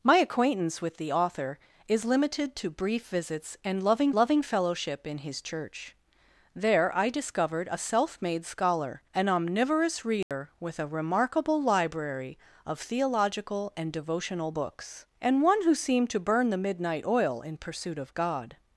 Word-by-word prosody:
My 275 +8 +9
acquaintance 245 - +2
with 165 -1 -4
the 155 -3 -5
author 150 -5 0 0.3
is 220 +1 +2
limited 285 +2 +1
to 185 -5 -4
brief 210 +8 -3
visits 160 -4 -4
and 190 -1 -2
loving 235 +8 +4
loving 290 +7 +5
fellowship 175 - -1
in 150 -1 -6
his 140 -2 -7
church. 160 -4 -9 0.6
There 210 -6 +4
I 195 +5 +3
discovered 175 - -2
a 170 - -3
self 235 +5 0
made 165 -2 -2
scholar, 170 -8 -1
an 190 +1 +2
omnivorous 250 - +2
reader 145 -11 -3
with 170 -1 -8
a 155 - -2
remarkable 250 - +1
library 160 - 0 0.3
of 155 -1 -6
theological 205 - -1
and 160 -1 -5
devotional 165 +1 -4
books, 150 -3 -7 0.2
and 260 +3 +4
one 390 +6 +6
who 330 -2 +6
seemed 250 -4 +2
to 215 - 0
burn 225 +6 +3
the 190 - 0
midnight 175 -5 -2
oil 195 - +2
in 155 +3 -9
pursuit 165 +1 -8
of 135 -2 -9
God. 165 -9 -3
185 Hz, 155 wpm, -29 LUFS, 160-240 Hz, 0.6 s, My